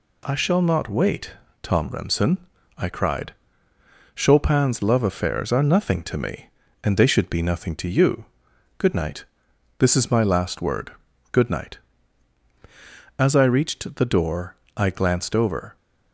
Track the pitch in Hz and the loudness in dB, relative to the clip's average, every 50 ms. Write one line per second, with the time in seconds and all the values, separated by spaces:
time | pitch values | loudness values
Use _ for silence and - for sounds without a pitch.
0 | _ _ _ _ - - 139 - - - 175 180 180 165 165 151 - - 101 113 | _ _ _ _ -8 -6 -4 -4 0 0 2 2 2 2 0 0 -2 -4 -2 0
1 | 175 202 - - - - - - _ _ _ _ - - - 82 78 - - 78 | 0 0 0 -4 -10 -16 -18 -20 _ _ _ _ -4 0 0 0 0 -2 -8 -8
2 | - - - - 104 120 180 - - _ _ _ _ _ _ - - 87 - - | -6 -6 -2 0 2 2 2 0 -4 _ _ _ _ _ _ -6 -6 -6 -2 -2
3 | 98 80 71 64 - - - _ _ _ _ _ _ _ _ _ _ _ _ _ | -2 -2 -2 -4 -6 -10 -14 _ _ _ _ _ _ _ _ _ _ _ _ _
4 | _ _ _ - - - 139 151 - - 151 143 143 131 117 - 101 101 120 127 | _ _ _ -2 4 4 4 6 6 2 2 2 2 0 -2 0 0 2 2 2
5 | 123 98 - - - 80 55 55 - - 117 127 143 143 160 208 - - 92 85 | 2 -2 -2 -2 -2 -2 -2 -2 -2 -2 0 0 2 4 2 2 2 0 -2 -2
6 | 82 - - 78 60 50 - - - _ _ _ _ _ _ _ - 107 98 90 | -2 -6 -6 -6 -6 -6 -8 -12 -16 _ _ _ _ _ _ _ -2 0 4 4
7 | 110 139 - - 90 - - 85 82 87 87 - - 87 78 - - 87 92 139 | 4 4 4 0 0 0 -2 -2 0 -2 -2 -4 -4 -8 -8 -6 -6 -2 2 2
8 | 185 139 - - - _ _ _ _ _ _ _ _ _ _ _ - 185 - 85 | 2 2 2 -4 -12 _ _ _ _ _ _ _ _ _ _ _ -2 0 0 0
9 | 78 73 - - - _ _ _ _ _ _ _ _ _ _ _ 135 127 - 139 | -4 -4 -8 -12 -18 _ _ _ _ _ _ _ _ _ _ _ 2 2 2 0
10 | 117 - 123 117 110 101 90 87 90 87 - - 90 78 64 52 - - - _ | 0 2 0 0 2 2 2 0 0 -4 -8 -6 -4 -4 -4 -4 -8 -12 -18 _
11 | _ _ _ _ _ _ - 127 120 120 85 67 - - - - _ _ _ _ | _ _ _ _ _ _ 0 0 2 2 -2 -6 -6 -12 -18 -20 _ _ _ _
12 | _ _ _ _ _ _ _ _ _ _ _ _ - _ _ - - - - - | _ _ _ _ _ _ _ _ _ _ _ _ -20 _ _ -20 -20 -20 -20 -20
13 | - - _ - 131 139 143 143 135 127 120 131 160 - - _ - - - - | -20 -20 _ 0 0 4 4 4 4 6 4 2 0 -2 -6 _ -10 -14 -2 -2
14 | 127 123 - 92 82 80 80 90 87 90 - _ _ _ _ - 104 95 90 - | -2 2 2 0 0 0 -2 -4 -6 -8 -14 _ _ _ _ -2 -2 -2 0 0
15 | 95 90 90 87 - - - 110 117 101 85 60 - - - _ _ _ _ _ | 0 0 0 0 -4 -2 0 0 0 0 -2 -6 -8 -10 -20 _ _ _ _ _
16 | _ _ | _ _